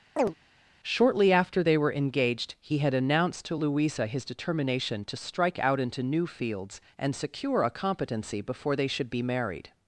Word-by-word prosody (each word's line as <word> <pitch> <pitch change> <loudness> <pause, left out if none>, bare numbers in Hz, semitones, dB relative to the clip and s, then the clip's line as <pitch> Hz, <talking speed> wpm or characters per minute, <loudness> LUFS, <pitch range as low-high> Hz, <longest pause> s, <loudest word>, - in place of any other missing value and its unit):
Shortly 220 -5 +5
after 180 0 +4
they 160 -2 +5
were 150 0 +2
engaged 135 -4 0
he 150 -1 -2
had 140 -2 +2
announced 150 +7 +2
to 170 - -4
Louisa 150 -5 0
his 125 +3 -5
determination 130 -5 -2
to 105 - -7
strike 180 0 -1
out 135 +1 +3
into 130 0 -3
new 155 +7 0
fields, 105 - -6 0.2
and 140 +1 -1
secure 250 - -1
a - - +2
competency 130 - -3
before 130 +6 -3
they 140 -1 +1
should 125 - -2
be 120 +1 -3
married. 125 -1 -3
140 Hz, 165 wpm, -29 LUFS, 125-160 Hz, 0.2 s, Shortly